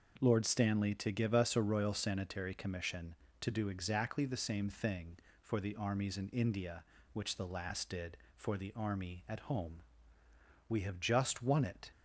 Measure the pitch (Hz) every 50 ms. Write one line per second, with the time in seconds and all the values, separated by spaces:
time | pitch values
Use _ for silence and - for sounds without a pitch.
0 | _ _ - - 135 123 117 110 110 - - - 117 107 110 107 101 104 104 -
1 | - 113 98 113 113 107 113 120 120 - - 120 107 101 110 104 104 104 101 -
2 | - 107 98 98 98 - - 101 92 92 92 - - 101 92 90 - - - 87
3 | 85 82 85 _ - - _ - - 120 92 110 107 101 95 90 87 98 107 104
4 | 113 - - - 143 131 127 123 - - 107 101 101 101 - - - 110 95 87
5 | 82 82 85 - - - - - _ - 120 107 92 104 104 - 107 101 101 98
6 | 101 98 95 101 95 101 - 123 117 117 101 101 92 87 85 80 - - - -
7 | - - - 110 101 - - - 98 90 92 90 87 92 - - - - 98 90
8 | 85 85 82 - - - - - - - 104 95 95 98 - 113 107 104 101 98
9 | 92 87 87 90 - - 110 - - - 143 107 85 80 82 82 - - - -
10 | - - - - - - - - - - - - _ _ 113 107 90 92 87 90
11 | 90 - 117 127 135 - - - 117 127 139 156 127 90 - - - - - -